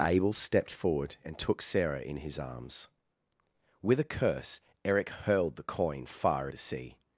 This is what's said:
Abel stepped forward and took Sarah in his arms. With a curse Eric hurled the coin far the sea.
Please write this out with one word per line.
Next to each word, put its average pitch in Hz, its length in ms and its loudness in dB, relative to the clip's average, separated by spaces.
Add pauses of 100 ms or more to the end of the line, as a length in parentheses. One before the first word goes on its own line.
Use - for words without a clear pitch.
Abel 92 320 4
stepped - 400 2
forward 73 520 0
and 78 120 -8
took - 240 0
Sarah 76 400 0
in 73 160 -6
his 73 220 -6
arms. 62 480 -8 (960)
With 123 160 6
a 151 60 0
curse - 560 -2 (240)
Eric 101 240 2
hurled 92 480 2
the - 60 -12
coin 71 420 -2
far 69 440 0
the - 80 -8
sea. 62 420 -6 (180)